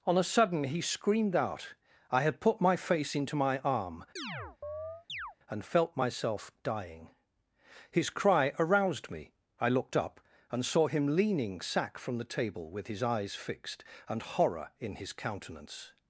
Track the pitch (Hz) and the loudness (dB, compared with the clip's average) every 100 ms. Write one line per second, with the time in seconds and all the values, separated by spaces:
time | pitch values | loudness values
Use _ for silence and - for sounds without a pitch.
0 | - 180 180 - 220 170 139 170 - - | 4 2 4 4 4 2 -2 -2 -4 -2
1 | - 220 214 170 117 73 - - _ _ | 2 2 4 2 0 -4 -10 -16 _ _
2 | _ 127 151 - 220 - 180 180 - 170 | _ 2 2 2 2 6 4 4 2 0
3 | 143 147 139 151 135 131 143 123 92 82 | 2 -2 0 2 2 2 2 0 -2 -8
4 | - - 254 147 - - 587 605 640 659 | -14 -12 -10 -10 -12 -10 -10 -8 -10 -12
5 | _ - 640 - - 107 - 170 165 - | _ -10 -10 -14 -8 -8 0 0 0 -2
6 | 123 - 120 104 - _ 131 110 87 82 | -4 -2 -4 -4 -10 _ -6 -6 -8 -14
7 | 80 _ _ _ _ _ _ - - 175 | -18 _ _ _ _ _ _ -20 -4 -2
8 | 151 - 202 170 139 - 165 202 190 127 | -2 2 6 6 4 2 4 4 4 -2
9 | - 80 71 _ _ _ 120 127 - 147 | -6 -10 -10 _ _ _ 2 2 2 -2
10 | 80 - _ _ _ 120 123 170 151 156 | -2 -10 _ _ _ -4 0 2 4 2
11 | 143 160 214 175 110 92 - 185 139 - | 2 4 4 2 0 -4 -2 -2 -2 -8
12 | - 120 117 - 113 90 80 101 95 101 | -6 -4 -4 -2 -2 -4 -8 -8 -6 -2
13 | 120 113 101 - - - - - - - | 0 0 -2 -8 -8 -8 -10 -14 -16 -20
14 | - 110 - - 156 82 73 _ 113 90 | -6 -6 -4 2 2 2 -10 _ -8 -6
15 | 98 - 120 101 - 78 73 - - _ | -10 -6 -6 -6 -10 -14 -14 -16 -16 _